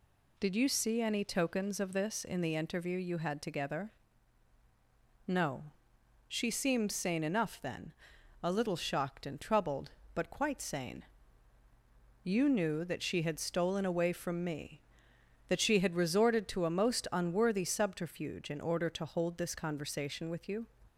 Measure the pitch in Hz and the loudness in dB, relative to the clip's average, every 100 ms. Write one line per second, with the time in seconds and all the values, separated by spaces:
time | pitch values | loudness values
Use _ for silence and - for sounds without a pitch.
0 | _ _ _ _ 196 196 269 - 220 226 | _ _ _ _ -2 2 2 2 0 0
1 | 226 208 202 190 170 190 202 202 190 190 | 0 0 0 0 2 0 -2 -2 -2 0
2 | 208 - - 180 165 156 160 180 175 180 | -2 -4 -4 0 0 0 -2 -4 -2 -4
3 | 180 175 160 147 - 147 139 156 214 _ | -2 -2 -2 -4 -6 -4 -4 -4 -6 _
4 | _ _ _ _ _ - _ _ _ _ | _ _ _ _ _ -20 _ _ _ _
5 | _ _ - 180 156 131 151 _ _ _ | _ _ -2 0 0 -2 -12 _ _ _
6 | _ - _ - 233 - 269 254 208 - | _ -20 _ -2 -2 0 0 2 0 -2
7 | 190 165 156 202 208 - 139 - - - | -2 0 0 0 -2 -4 -8 -8 -12 -18
8 | - - - - 170 190 226 170 - 156 | -20 -20 -20 -4 0 0 0 -2 0 0
9 | 139 - 143 139 - 214 170 139 151 - | -2 -6 -10 -10 2 2 2 -4 -8 -16
10 | - - 165 - 294 262 - 143 127 64 | -8 -6 -6 -2 -4 -2 -6 -6 -6 -10
11 | - - - - - - - - _ - | -16 -20 -20 -20 -20 -20 -20 -20 _ -20
12 | - - 180 208 285 247 160 151 180 175 | -20 -12 -2 2 4 4 2 0 -2 -4
13 | - 180 165 151 - 185 180 196 190 175 | 0 0 0 -2 -2 2 2 2 0 2
14 | 175 175 - 170 175 156 - 151 - - | 2 0 -4 -2 -2 -4 -8 -16 -20 -20
15 | - - - - - 185 - 208 185 170 | -20 -20 -20 -20 0 2 6 6 6 4
16 | 175 185 233 226 190 190 165 175 226 240 | 4 6 6 4 0 0 2 4 4 2
17 | - 180 175 180 233 196 170 - 208 - | -2 0 2 4 4 4 0 2 0 0
18 | 165 - 147 92 - 147 165 165 165 - | -8 -4 -6 -6 -6 -4 0 0 0 -2
19 | 160 - 170 170 170 - 160 147 147 - | -4 0 -2 -2 -6 -2 -4 -4 -4 -4
20 | 143 - 165 170 - 208 233 - - | -4 -4 -6 -6 -4 -6 -6 -16 -20